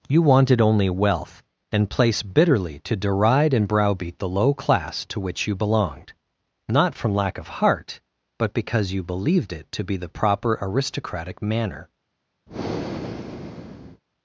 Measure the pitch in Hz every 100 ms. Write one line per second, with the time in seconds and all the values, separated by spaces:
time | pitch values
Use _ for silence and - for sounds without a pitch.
0 | _ 151 160 131 135 120 110 107 98 90
1 | 101 87 - - _ _ _ 107 104 -
2 | 120 - 101 92 175 117 87 73 - 104
3 | 101 98 107 135 156 123 101 107 104 98
4 | 85 - 95 92 120 143 - 110 78 -
5 | - 107 95 - - 98 104 110 90 73
6 | - - _ _ _ _ - 127 175 -
7 | 117 101 98 - - - 202 123 - -
8 | _ _ _ _ 110 - - 117 95 95
9 | 85 90 110 185 101 80 - - 95 95
10 | 87 - 107 101 117 110 98 107 139 -
11 | - 87 82 90 104 110 110 78 87 _
12 | _ _ _ _ _ - - - - -
13 | - - - - - - - - - -
14 | _ _